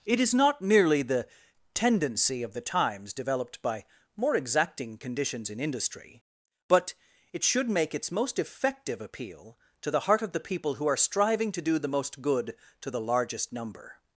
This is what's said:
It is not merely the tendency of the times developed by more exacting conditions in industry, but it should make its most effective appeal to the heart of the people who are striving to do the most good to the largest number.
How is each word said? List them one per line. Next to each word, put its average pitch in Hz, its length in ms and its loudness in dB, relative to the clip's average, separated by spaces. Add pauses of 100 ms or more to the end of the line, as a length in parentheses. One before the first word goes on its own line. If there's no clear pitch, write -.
It 233 140 2
is 247 140 4
not 277 280 4
merely 180 420 6
the 123 240 0 (460)
tendency 139 720 0
of 107 100 -8
the 120 80 -6
times 110 520 -2
developed 127 480 -4
by 110 240 -2 (300)
more 262 200 0
exacting 127 640 -2
conditions 123 520 -4
in 107 100 -8
industry, 127 640 -6 (440)
but 175 260 4 (380)
it 175 120 -6
should 247 260 0
make 165 240 0
its - 180 -6
most 226 280 -2
effective 151 600 -4
appeal 98 560 -12 (240)
to 147 100 -4
the 139 100 2
heart 214 200 4
of 202 100 -6
the 165 80 -4
people 156 360 -4
who 147 120 -2
are 139 100 2
striving 214 540 0
to 170 100 -6
do 160 160 2
the 143 100 -2
most 139 340 -4
good 123 340 0 (260)
to 139 80 -8
the 117 100 -4
largest 117 540 -2
number. 117 460 -10 (180)